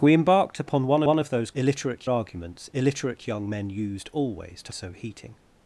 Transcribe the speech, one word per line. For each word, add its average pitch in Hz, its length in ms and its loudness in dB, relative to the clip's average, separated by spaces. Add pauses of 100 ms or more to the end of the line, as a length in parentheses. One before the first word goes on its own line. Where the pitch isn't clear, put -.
We 147 140 8
embarked 180 440 4
upon 139 280 0
one 151 160 4
one 156 160 4
of 147 100 -2
those 117 260 -2
illiterate 135 540 -2
arguments 90 640 -4
illiterate 131 520 -2
young 104 240 -4
men 104 200 -6
used 101 420 -6
always 90 520 -6
to - 100 -16
so 90 200 -12
heating. 110 440 -14 (280)